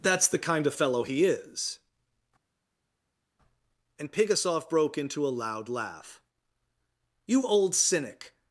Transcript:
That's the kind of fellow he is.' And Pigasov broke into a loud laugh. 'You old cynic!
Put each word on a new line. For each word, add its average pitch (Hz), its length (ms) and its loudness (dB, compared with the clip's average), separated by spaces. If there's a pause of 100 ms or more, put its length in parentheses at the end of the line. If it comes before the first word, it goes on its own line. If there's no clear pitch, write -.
That's 185 260 2
the 180 120 2
kind 160 260 0
of 147 80 2
fellow 127 300 0
he 135 240 0
is.' - 540 -4 (2250)
And 151 140 -10
Pigasov 185 580 0
broke 151 280 4
into 143 280 -2
a 127 120 -2
loud 110 300 -6
laugh. 107 540 -8 (1040)
'You 262 160 2
old 202 320 2
cynic! - 640 -2 (140)